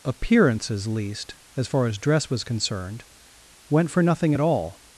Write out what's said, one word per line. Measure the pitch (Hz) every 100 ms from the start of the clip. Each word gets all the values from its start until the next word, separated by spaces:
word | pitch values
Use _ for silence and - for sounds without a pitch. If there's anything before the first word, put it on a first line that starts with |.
Appearances, | - - - 233 160 110 - 104 107
least | 110 101 104 - - -
as | - 123
far | 139
as | 120 101
dress | 147 151 -
was | 127
concerned, | - 113 - 101 90 110 - - - - - - -
went | 147 175
for | 180
nothing | 175 160 165
at | 139
all. | 156 131 82 - -